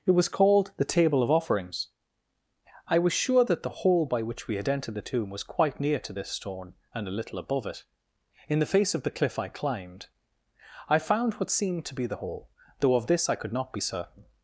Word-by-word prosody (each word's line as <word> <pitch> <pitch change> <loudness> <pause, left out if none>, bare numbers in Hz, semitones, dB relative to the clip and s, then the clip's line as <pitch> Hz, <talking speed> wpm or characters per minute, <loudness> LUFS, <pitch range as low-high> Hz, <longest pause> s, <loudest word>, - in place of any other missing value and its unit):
It 185 - +6
was 180 +1 +4
called 200 0 +5
the - - +1
Table 160 -6 +4
of 120 - +1
Offerings. 105 - 0 1.0
I 165 - +3
was 175 0 +3
sure 255 -1 +4
that 175 -7 0
the - - -7
hole 175 -4 +4
by 120 -3 -1
which 115 +1 -7
we 110 - -2
had 100 - -5
entered 135 -5 -2
the 105 - -5
tomb 115 -4 -3
was 100 0 -6
quite 160 -6 0
near 145 0 +1
to 105 - -9
this 100 0 -7
stone 95 -2 -7 0.2
and 115 -3 -5
a 95 - -6
little 110 +3 -6
above 135 -5 -3
it, - - -8 0.6
in 150 0 +1
the 155 - 0
face 195 0 +4
of - - -2
the - - -2
cliff. - - -2
I - - -3
climbed; 95 -11 -6 0.8
I 155 +1 +5
found 220 +8 +1
what - - -4
seemed 180 -5 +2
to - - -7
be 125 -2 -2
the - - -5
hole, - - -9 0.3
though 135 -2 +4
of 120 -2 +1
this 170 0 +4
I - - +1
could 110 - -8
not 130 +1 -4
be 105 - -5
certain. 90 -3 -3
140 Hz, 230 wpm, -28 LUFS, 110-175 Hz, 1.0 s, It